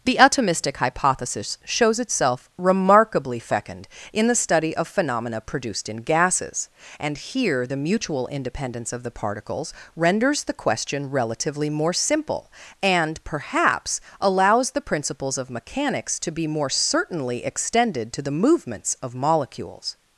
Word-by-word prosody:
The 255 -1 +2
atomistic 220 - +6
hypothesis 125 -3 -1
shows 225 0 +3
itself 130 - 0
remarkably 185 - +5
fecund 95 -4 -5 0.2
in 215 +2 +2
the 245 +1 +4
study 160 -7 +2
of 165 - -2
phenomena 120 - -2
produced 115 - -6
in 110 +1 -8
gases, 160 +10 +1 0.3
and 145 -1 -4
here 145 - -1
the 135 - -6
mutual 150 - -2
independence 125 -4 -7
of 120 0 -8
the 120 - -7
particles 105 +8 -7 0.2
renders 215 - +3
the 290 - -4
question 140 - -2
relatively 140 +4 -2
more 155 +3 0
simple 300 - 0 0.3
and, 170 -5 +2
perhaps, 270 - +1 0.2
allows 200 +6 +4
the 285 - -3
principles 140 - -3
of 130 -1 -7
mechanics 260 - -3
to 175 - -3
be 165 0 -4
more 155 -3 -2
certainly 140 - 0
extended 210 - 0
to 145 - -6
the 140 - -5
movements 260 - +1
of 125 -1 -9
molecules. 145 0 -2
155 Hz, 135 wpm, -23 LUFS, 125-200 Hz, 0.3 s, atomistic